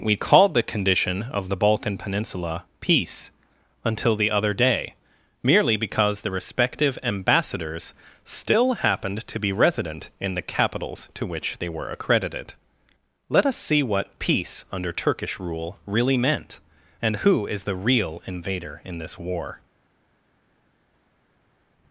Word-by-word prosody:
We 105 -1 +3
called 195 - +6
the 120 - +5
condition 95 0 +1
of 100 -2 -3
the 100 0 -2
Balkan 105 +1 +2
peninsula 95 -4 -4 0.2
"Peace" - - +1 0.6
until 110 0 +1
the 105 0 +2
other 105 0 +2
day, 120 +5 +2 0.5
merely 110 -2 +5
because 105 -1 0
the - - -3
respective 125 +8 0
Ambassadors 85 -4 0 0.3
still 250 +4 +3
happened 100 - -1
to - - -5
be 100 -2 -1
resident 85 - +1
in 95 -2 -3
the 90 - -5
capitals - - -2
to - - -4
which - - -5
they 90 - -4
were 80 -1 -7
accredited. - - -1 0.7
Let - - +4
us 270 - +2
see 150 -1 +4
what 100 -6 -2
"Peace" - - 0
under 90 -3 -4
Turkish - - -2
rule 85 0 -7
really 120 +6 +2
meant, 135 +5 -1 0.4
and 110 -2 +1
who 190 - +3
is 100 -1 -3
the 100 -2 -3
real 100 -5 +1
invader 90 0 -6
in 85 -3 -8
this 80 - -8
war. 90 0 -6
100 Hz, 135 wpm, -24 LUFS, 90-115 Hz, 0.7 s, called